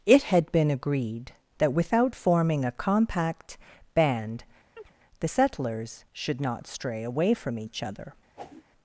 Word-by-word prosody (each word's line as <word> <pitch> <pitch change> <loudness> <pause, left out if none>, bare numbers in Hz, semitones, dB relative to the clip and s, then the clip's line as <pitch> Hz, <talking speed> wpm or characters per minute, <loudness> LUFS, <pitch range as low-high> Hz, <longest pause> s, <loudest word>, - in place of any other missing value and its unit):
It 270 +5 +9
had 175 - +2
been 155 -3 +4
agreed, 130 -4 -3 0.2
that 150 -3 +3
without 230 +10 +2
forming 165 -5 +2
a 125 - -1
compact 180 - -1 0.4
band, 120 -8 +1 0.7
the - - -2
settlers 115 - -1
should 145 -2 -5
not 120 -4 -4
stray 115 -4 -7
away 155 - +2
from 115 - -6
each 110 0 -8
other. - - -10
150 Hz, 130 wpm, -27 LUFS, 120-175 Hz, 0.7 s, It